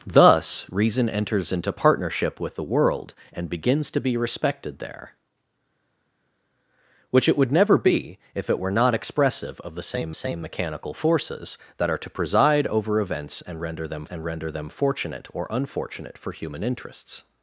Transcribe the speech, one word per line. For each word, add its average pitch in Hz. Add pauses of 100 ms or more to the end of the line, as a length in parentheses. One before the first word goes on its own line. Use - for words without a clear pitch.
Thus 95
reason 110
enters 101
into 90
partnership -
with 82
the -
world 95 (180)
and 87
begins 120
to 131
be 120
respected -
there; - (2000)
which 127
it 151
would 131
never 185
be 95 (160)
if 98
it 110
were 95
not 117
expressive -
of 82
the 87
same 80
same -
mechanical 78
forces - (200)
that 85
are 80
to -
preside 123
over 107
events 78
and 82
render 82
them 76
and 82
render 80
them 76
fortunate 82
or 85
unfortunate 104
for -
human 78
interests. - (180)